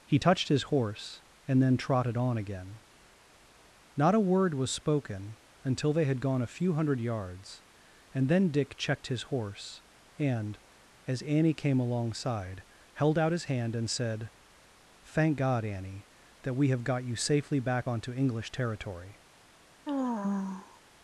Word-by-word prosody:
He 145 - +4
touched 175 +5 +4
his 145 -4 +3
horse, 120 -8 -2 0.3
and 130 -1 +5
then 130 -1 +5
trotted 125 -2 +1
on 125 -1 +1
again. 100 0 -9 1.2
Not 160 +8 +5
a - - +6
word 185 -3 +4
was 130 -2 -1
spoken, 110 -8 -2 0.3
until 140 +3 +1
they 165 -1 +3
had 135 -2 0
gone 130 -2 +1
a 115 - -3
few 180 +6 -1
hundred 145 -4 +1
yards, 105 -4 -6 0.5
and 130 0 +2
then 185 +3 +5
Dick 145 -2 0
checked 140 -2 -2
his 125 -5 -3
horse, 110 -6 -6 0.4
and, 115 -8 -1 0.5
as 130 -2 -3
Annie 155 +1 +4
came 135 -2 +1
alongside, 115 -5 -3 0.3
held 155 +3 +3
out 160 +1 +3
his 175 - -2
hand 120 -4 -2
and 115 -2 -2
said: 115 -1 -2 0.7
"Thank 155 -2 +2
God, 130 -4 +1
Annie, 95 -1 -9 0.4
that 130 -2 -3
we 140 0 +4
have 125 -2 0
got 125 0 -1
you 120 -2 -5
safely 145 +2 +2
back 125 0 -1
onto 120 -1 -4
English 120 -4 -1
territory." 105 -5 -6
125 Hz, 150 wpm, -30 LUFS, 110-145 Hz, 1.2 s, a